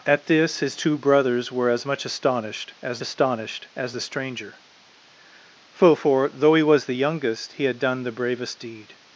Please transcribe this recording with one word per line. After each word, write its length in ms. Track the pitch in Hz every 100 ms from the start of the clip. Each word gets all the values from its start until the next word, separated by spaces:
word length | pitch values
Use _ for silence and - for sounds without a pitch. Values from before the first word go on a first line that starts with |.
At 220 | - 147 -
this 320 | 160 160 -
his 160 | 139
two 220 | - 160 151
brothers 540 | 131 139 131 123 120
were 180 | 127 123
as 160 | 120
much 200 | 139 139
astonished 680 | 127 - 139 127 107 98 - -
as 180 | 135 117
astonished 680 | 120 - 135 117 110 - -
as 180 | - 127
the 80 | 120
stranger; 600 | - 143 131 117 - - - - _ _ _ _ - - - _ _
for, 580 | - 180 147 151 131 143
though 220 | 131 151
he 80 | 160
was 240 | 151 147 -
the 80 |
youngest, 640 | 127 139 160 127 113 -
he 100 | -
had 140 | 135 120
done 240 | 135 127
the 100 | 123
bravest 480 | 113 123 123 123 -
deed. 360 | 120 113 104 - _